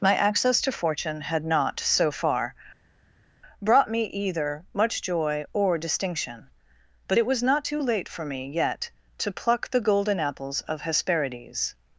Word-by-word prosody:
My 195 +1 +6
access 210 +5 +4
to 270 - +1
fortune 155 - -2
had 160 +1 -2
not, 160 0 +1
so - - +4
far, - - -1 1.1
brought 225 +4 +6
me 225 0 0
either 170 -7 -3
much 220 +3 +1
joy 155 -4 -1
or 195 -5 +2
distinction, 160 - -3 0.6
but 190 - +4
it 235 - +5
was 255 0 +1
not 280 +4 +3
too 295 +1 -2
late 235 -9 -1
for 165 - -7
me 135 -2 -6
yet 165 +4 -1 0.3
to - - -1
pluck 235 0 0
the 250 -3 +1
golden 200 -2 +2
apples 140 -2 -3
of 155 -1 -5
Hesperides. 150 -7 -1
180 Hz, 155 wpm, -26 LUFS, 155-220 Hz, 1.1 s, My